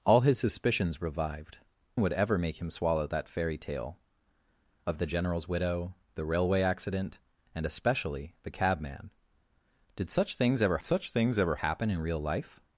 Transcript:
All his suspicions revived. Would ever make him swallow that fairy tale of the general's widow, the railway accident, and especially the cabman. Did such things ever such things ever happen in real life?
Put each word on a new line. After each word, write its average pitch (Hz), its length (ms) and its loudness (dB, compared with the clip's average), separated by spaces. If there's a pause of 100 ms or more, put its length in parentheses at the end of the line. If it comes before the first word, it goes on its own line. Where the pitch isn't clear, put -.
All 113 160 8
his 131 180 4
suspicions 98 600 0
revived. 78 580 -4 (400)
Would 92 120 2
ever 101 260 2
make 85 220 -2
him 85 100 -4
swallow 80 360 0
that 78 220 -4
fairy 82 300 -4
tale 69 400 -8 (880)
of 82 120 -4
the 87 80 -2
general's 85 420 -2
widow, 87 460 -2 (220)
the 80 80 -4
railway 90 380 2
accident, 92 560 -2 (360)
and 80 120 -4
especially 78 760 -2
the - 80 -10
cabman. 78 600 -2 (840)
Did 92 160 -4
such - 260 0
things 123 260 2
ever 90 220 4
such - 280 -2
things 117 280 2
ever 85 180 2
happen 80 360 -2
in 90 80 0
real 80 200 -2
life? 76 420 -4 (160)